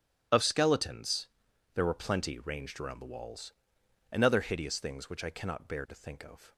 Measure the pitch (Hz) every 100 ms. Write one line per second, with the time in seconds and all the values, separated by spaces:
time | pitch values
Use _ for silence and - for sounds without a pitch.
0 | _ _ _ 120 - - 156 139 - 65
1 | - - - _ _ _ _ - 87 82
2 | - 98 80 62 71 73 - - 69 62
3 | - 120 117 113 - _ _ _ _ _
4 | _ 107 123 117 - 87 73 - - 67
5 | - 87 85 - 95 73 - 76 67 71
6 | - 71 - - -